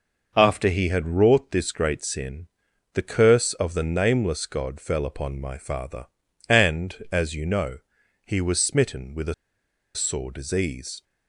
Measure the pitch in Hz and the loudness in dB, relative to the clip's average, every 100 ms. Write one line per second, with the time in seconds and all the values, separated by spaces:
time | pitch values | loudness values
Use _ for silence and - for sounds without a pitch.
0 | _ _ _ 110 107 - 101 90 90 92 | _ _ _ 4 6 6 0 2 0 0
1 | 82 87 107 135 - 92 - - 78 76 | 0 4 6 6 2 -2 -2 -2 -2 -2
2 | - - 67 73 85 _ _ _ _ - | -6 -8 -8 -10 -16 _ _ _ _ -8
3 | - - 113 120 - - 90 85 80 87 | -4 4 6 6 2 -2 -2 -2 -2 0
4 | 104 127 98 76 - 78 67 69 - 80 | 2 2 0 -4 -6 -6 -6 -8 -4 -2
5 | 69 - 71 69 67 67 - 69 64 - | -2 -6 -8 -6 -8 -10 -8 -8 -6 -12
6 | 65 _ _ _ - 117 92 78 90 - | -16 _ _ _ 2 4 4 0 -6 -10
7 | - 90 80 78 80 101 69 64 _ _ | -4 -2 -2 -4 -2 -2 -2 -8 _ _
8 | _ _ _ 98 90 87 - 143 131 67 | _ _ _ -2 0 0 0 0 -2 -4
9 | 65 76 78 - _ _ _ _ _ - | -10 -8 -6 -8 _ _ _ _ _ -8
10 | - 71 65 65 69 92 87 65 - - | -6 -4 -8 -10 -4 -2 -2 -6 -12 -16
11 | _ _ | _ _